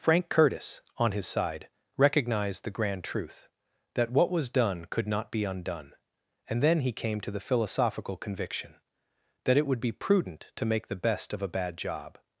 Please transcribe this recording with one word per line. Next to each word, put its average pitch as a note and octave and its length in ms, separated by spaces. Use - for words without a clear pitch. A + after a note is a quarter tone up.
Frank E3+ 280
Curtis, A#2+ 520
on A#2 140
his G#2 160
side, E2 420
recognized A2+ 680
the G#2+ 80
grand G2+ 320
truth, - 460
that A#2+ 160
what C#3+ 220
was D#3 180
done F#2+ 360
could A2 220
not G#2+ 220
be G#2+ 140
undone; F2+ 500
and A#2+ 140
then D#3+ 160
he B2+ 120
came G#2+ 300
to - 80
the G2+ 100
philosophical A#2 800
conviction, F#2 600
that B2+ 140
it D3 100
would C3 120
be A#2 120
prudent - 640
to - 100
make A2+ 220
the G#2+ 80
best G#2+ 380
of G2 100
a G2 40
bad F2+ 300
job. D#2 400